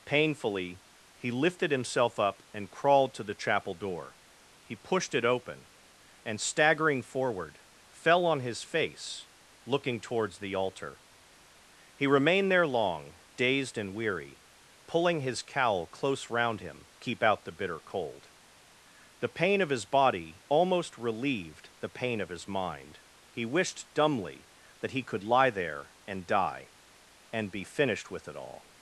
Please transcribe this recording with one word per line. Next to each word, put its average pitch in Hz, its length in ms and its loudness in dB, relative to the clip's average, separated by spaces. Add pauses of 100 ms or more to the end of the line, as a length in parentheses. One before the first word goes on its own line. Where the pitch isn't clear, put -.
Painfully 110 760 0 (340)
he 123 160 -6
lifted 160 400 0
himself 123 480 0
up 101 220 0 (120)
and 104 180 -10
crawled 139 420 4
to - 100 -10
the 101 120 -6
chapel 101 400 -2
door; 87 420 -8 (480)
he 117 100 -10
pushed - 380 -2
it 127 100 2
open, 117 420 -2 (600)
and, 110 160 -6
staggering 151 640 2
forward, 107 560 -4 (300)
fell 175 360 4
on 160 140 2
his 123 240 -6
face, - 640 -4 (380)
looking 123 340 -2
towards 107 400 -2
the 98 160 -6
altar. 92 480 -4 (920)
He 139 100 0
remained 160 420 6
there 180 180 4
long, 90 480 -2 (200)
dazed 127 420 0
and 101 160 -6
weary, 90 480 -4 (460)
pulling 170 320 2
his 131 240 -4
cowl 107 440 0
close - 420 -4
round 117 320 0
him 85 260 -14 (100)
keep - 240 -6
out 107 240 4
the 98 60 -10
bitter 87 280 -6
cold. 73 500 -8 (920)
The 120 100 -4
pain 196 320 2
of 170 80 0
his 123 160 0
body 104 540 2 (100)
almost 175 480 2
relieved 113 720 -4 (100)
the 101 100 -8
pain 123 300 -4
of 92 100 -6
his 85 180 -10
mind; 85 540 -6 (280)
he 117 160 -6
wished 156 480 -4
dumbly 113 560 0 (300)
that 107 120 -4
he 123 120 -4
could 104 200 -4
lie 123 280 4
there 80 420 -6 (140)
and 95 200 -8
die, 80 440 0 (600)
and 110 200 -4
be 101 120 -8
finished - 460 0
with 87 180 -10
it 71 80 -12
all. 65 320 -14 (140)